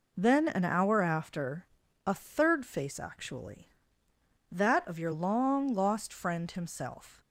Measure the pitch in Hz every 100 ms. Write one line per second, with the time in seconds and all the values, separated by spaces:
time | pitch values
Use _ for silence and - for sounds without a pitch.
0 | _ - 214 277 311 - 180 175 196 220
1 | 170 160 - 156 131 156 - _ _ _
2 | - 196 - - 311 320 240 - 139 -
3 | - - - 123 - - - _ _ _
4 | _ _ _ _ _ 175 208 311 - 165
5 | 165 156 180 220 262 277 277 208 196 220
6 | - - 180 170 170 - 170 - 127 -
7 | - - _